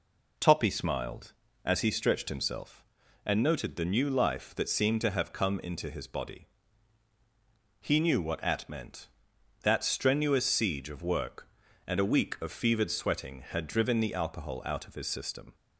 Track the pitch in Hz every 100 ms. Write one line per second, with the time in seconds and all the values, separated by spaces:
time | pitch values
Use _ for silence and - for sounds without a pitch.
0 | _ _ _ _ - 151 104 - 82 69
1 | 60 55 - _ _ _ - 92 113 -
2 | 123 95 - 71 - 57 50 - _ _
3 | _ _ - 104 139 165 98 73 85 104
4 | 143 131 95 65 - - 78 - 107 110
5 | 110 95 85 - 95 98 - 85 73 76
6 | - 73 62 50 - _ _ _ _ _
7 | _ _ _ _ _ _ _ _ - 151
8 | 165 120 78 80 87 78 - 73 58 -
9 | - _ _ _ _ _ 107 110 - -
10 | 131 143 151 135 - - 107 71 67 73
11 | 85 82 60 - - _ _ _ - 92
12 | 98 143 151 - 82 - 117 110 107 -
13 | 101 82 69 67 - 85 80 113 110 117
14 | 110 90 82 - 76 64 - 73 - -
15 | 69 - - - 50 - _